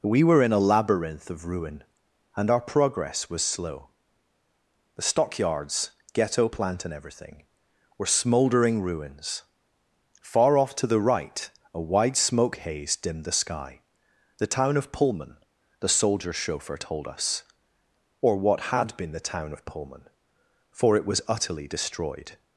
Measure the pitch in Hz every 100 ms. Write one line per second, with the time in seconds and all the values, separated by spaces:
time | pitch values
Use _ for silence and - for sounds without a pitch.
0 | 104 120 165 160 120 104 98 107 110 95
1 | 80 80 - 82 85 90 80 73 _ _
2 | _ _ _ - 104 120 - 147 139 -
3 | 73 - - 85 - - 85 69 71 _
4 | _ _ _ _ _ _ _ _ _ -
5 | - - 151 - 90 76 73 - - _
6 | _ - 107 - 113 - 95 90 85 76
7 | 73 - 73 73 _ _ _ _ _ _
8 | 98 - 123 120 131 120 117 113 90 82
9 | 71 71 - - _ _ _ _ _ _
10 | _ _ - 117 127 143 135 - 120 113
11 | 107 110 71 - - _ _ 85 82 98
12 | 123 131 - 117 120 - 85 76 73 -
13 | 87 80 78 - - 80 67 64 _ _
14 | _ _ _ _ 104 - 135 143 - -
15 | 139 95 65 - _ _ _ _ 95 -
16 | 104 101 87 82 - 76 - 73 - 78
17 | 69 67 - - _ _ _ _ _ _
18 | _ _ 127 98 101 98 - 127 113 -
19 | 85 80 - 87 76 73 - 82 69 67
20 | _ _ _ _ _ _ _ - 120 104
21 | 80 98 - 107 - 80 71 80 - -
22 | 80 67 - - _